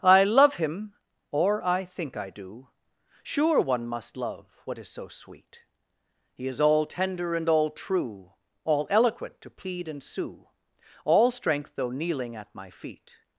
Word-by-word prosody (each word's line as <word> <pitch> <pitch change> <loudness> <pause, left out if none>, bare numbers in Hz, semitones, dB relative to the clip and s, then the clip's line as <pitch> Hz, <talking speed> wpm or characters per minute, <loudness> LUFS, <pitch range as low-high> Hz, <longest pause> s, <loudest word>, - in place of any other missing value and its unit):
I 190 +1 +9
love 270 +8 +7
him 175 +6 -4 0.4
or 200 +8 +1
I 180 +1 +1
think 175 -7 -8
I 100 -2 -6
do; 105 +7 -14 0.5
Sure 310 +1 +3
one 125 -3 -1
MUST 120 -2 -5
love - - -8
what - - -6
is - - -6
so - - -8
sweet. - - -12 0.7
He 130 - -7
is 130 -2 -4
all 155 0 +4
tender 175 -1 -2
and 165 0 -1
all 155 -1 +4
true, 110 - -4 0.3
All 150 -2 +1
eloquent 220 +3 +2
to - - -14
plead 180 -3 -7
and 145 -2 -8
sue, - - -5 0.6
All 215 - +6
strength 150 -11 -1
though 125 - -3
kneeling 135 -4 -3
at 105 -2 -13
my - - -12
feet. - - -14
160 Hz, 160 wpm, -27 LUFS, 130-190 Hz, 0.7 s, I